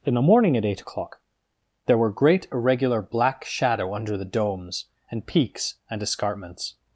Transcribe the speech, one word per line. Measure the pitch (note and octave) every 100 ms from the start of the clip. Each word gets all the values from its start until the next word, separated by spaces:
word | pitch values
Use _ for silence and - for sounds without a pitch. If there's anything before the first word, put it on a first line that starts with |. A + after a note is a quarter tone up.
In | -
the | A#2+
morning | D3 A#3 G#3+ A#2+
at |
eight | G#2 G2+
o'clock | - - - - _ _ _ _ _ _
there | - A#2
were | A2+
great | G2 C#3+ F#3 -
irregular | C3 A#2+ B2+ C3 A2+
black | G2 A#2 B2 -
shadow | - - B2+ A2 F#2+
under | G#2 G#2+ G2+
the |
domes | F#2+ A#2 G#2 F#2+ F2+ - - _ _
and | A#2
peaks | - F3 A#2+ - - - _
and | A2
escarpments. | G#2 - G#2 G#2 F2 F2 - - _